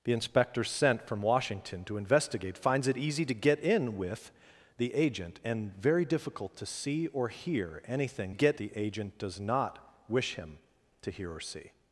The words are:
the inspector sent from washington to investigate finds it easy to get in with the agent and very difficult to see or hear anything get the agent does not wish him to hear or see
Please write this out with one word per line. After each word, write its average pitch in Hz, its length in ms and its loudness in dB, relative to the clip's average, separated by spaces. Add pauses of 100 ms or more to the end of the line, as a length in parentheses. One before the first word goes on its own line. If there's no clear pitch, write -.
the 123 100 4
inspector 120 500 2
sent 123 440 2
from 104 140 -2
washington 104 640 0
to 104 120 -6
investigate 101 600 2
finds 131 300 2
it 135 100 2
easy 151 280 0
to 131 80 -2
get 147 260 4
in 151 380 2
with 95 340 -4 (460)
the 120 180 0
agent 107 480 0
and 107 320 -2
very 156 300 4
difficult 143 520 -4
to 104 80 -8
see 151 420 -4
or 127 200 -2
hear 101 580 -4
anything 120 480 -4
get 147 260 4
the 104 180 -6
agent 104 440 -4
does 95 220 -6
not 110 680 -4
wish 120 280 0
him 78 260 -14 (420)
to 104 100 -6
hear 87 220 -8
or 80 80 -10
see - 300 -14 (200)